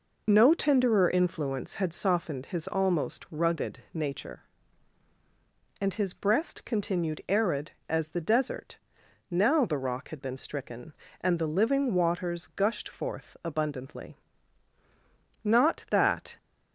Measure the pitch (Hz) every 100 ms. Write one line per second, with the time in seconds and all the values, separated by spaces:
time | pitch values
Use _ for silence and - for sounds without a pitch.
0 | _ _ - 208 254 330 - 269 247 214
1 | 180 180 180 - 139 135 - - 185 -
2 | 196 175 - 139 131 175 - 190 190 170
3 | 135 - - 151 165 170 117 - - 165
4 | 147 139 - 62 _ _ _ _ _ _
5 | _ _ _ _ _ _ _ _ 196 -
6 | 196 - 202 240 330 - - 214 - 180
7 | 160 156 - 202 214 143 156 _ - 160
8 | 156 175 165 233 254 - _ - _ _
9 | _ _ _ 175 220 311 220 143 131 123
10 | - 143 135 131 - 143 - 120 151 -
11 | - - 185 170 160 160 226 277 269 180
12 | 170 175 180 170 - - 202 - - -
13 | 139 110 - - 170 151 151 135 131 -
14 | - 143 _ _ _ _ _ _ _ _
15 | _ _ _ _ 208 233 294 - - 202
16 | 123 85 - - _ _ _